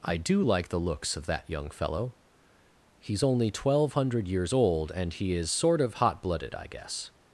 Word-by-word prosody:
I 85 - -1
do 190 - +2
like 90 - +2
the 90 - -1
looks 85 -3 -2
of - - -10
that - - -3
young 70 +1 -6
fellow. 120 +2 -4 0.8
He's 105 +5 -3
only 120 -5 +3
twelve 140 +8 +2
hundred 125 -8 +1
years 90 -1 -1
old 85 -11 +3
and 90 -2 -4
he 95 +1 -2
is 85 -1 -2
sort 165 -1 +4
of 125 -7 +1
hot - - +2
blooded, - - -4
I - - -9
guess." - - -8
100 Hz, 195 wpm, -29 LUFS, 85-130 Hz, 0.8 s, sort